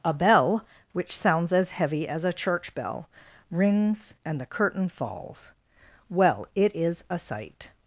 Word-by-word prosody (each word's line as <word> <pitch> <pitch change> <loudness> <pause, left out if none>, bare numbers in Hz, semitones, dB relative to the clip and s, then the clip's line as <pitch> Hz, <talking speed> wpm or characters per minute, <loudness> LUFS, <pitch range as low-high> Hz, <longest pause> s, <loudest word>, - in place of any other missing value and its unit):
A 165 - +2
bell, 215 +5 +5 0.3
which 180 -1 -2
sounds 170 +3 +2
as 185 0 +4
heavy 155 -3 -2
as 160 - -4
a 180 - +1
church 175 0 -2
bell, - - -7 0.4
rings 205 +4 +2
and 155 -4 -4
the 130 - -10
curtain 195 -2 0
falls. - - -9 0.6
Well, 185 -1 +3
it 205 +1 +3
is 170 +1 -2
a 175 - -2
sight! 105 -9 -10
180 Hz, 155 wpm, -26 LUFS, 165-195 Hz, 0.6 s, bell